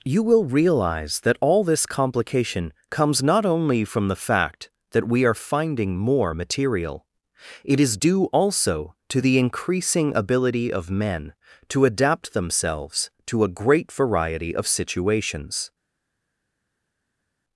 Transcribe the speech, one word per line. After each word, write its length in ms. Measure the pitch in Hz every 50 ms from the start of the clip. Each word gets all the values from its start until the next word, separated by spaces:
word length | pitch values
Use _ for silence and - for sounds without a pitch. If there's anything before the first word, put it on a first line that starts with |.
| _
You 200 | 131 139 208 226
will 220 | 226 233 226 196
realize 720 | 127 123 147 160 180 165 123 95 85 80 80 78 78 - -
that 180 | - 120 123 -
all 220 | - 143 175 208 208
this 220 | 165 156 - -
complication 880 | - - - 135 131 120 120 113 - - 127 117 - - 95 85 80 - _ _ _
comes 320 | - - 151 147 143 123
not 240 | 131 147 175 220 214
only 400 | 190 165 165 165 151 123 113 104
from 220 | - - 117 101
the 80 | 98 95
fact 560 | - - - 113 95 85 71 - _ - _ _ _ _ _
that 160 | - 117 -
we 180 | 113 120 123 127
are 100 | 117 110
finding 600 | - - - 147 147 160 165 147 117 104 95 90
more 380 | 90 104 120 139 135 107 85
material. 720 | 80 80 87 - - - 139 135 117 92 85 78 69 78 _ _ _ _ _ _ _ _ - - - - _
It 160 | - 139 143
is 160 | 147 127 110
due 300 | 92 135 165 185 190 185
also 680 | - - 147 185 202 185 - - 104 85 78 76 - _ _ _ _
to 120 | - 131
the 160 | 123 131 127
increasing 760 | 131 127 123 - - - - 185 185 175 - - 175 156 147 -
ability 560 | - 101 95 127 127 127 127 120 120 120 117
of 180 | - 95 85 87
men 440 | 95 98 104 104 92 80 73 78 - _ _ _ - _ _
to 180 | _ - 139 135
adapt 480 | 127 107 95 131 143 165 - - - -
themselves 760 | 107 90 85 - - - 85 78 76 69 - - - - - _ _ _
to 180 | - - 110 107
a 40 |
great 440 | 95 90 - 101 123 147 160 - -
variety 640 | - - 139 120 104 85 82 82 80 80 85 85 -
of 100 | - 101
situations. 1040 | - - - 90 - - 90 90 101 107 110 104 - - 78 71 - - - - - _ _ _ _ _ _ _ _ _ _ _ _ _ _ _ _ _ _ _ _ _ _ _ _ _ _ _ _ _ _ _ _ _ _ _ _ _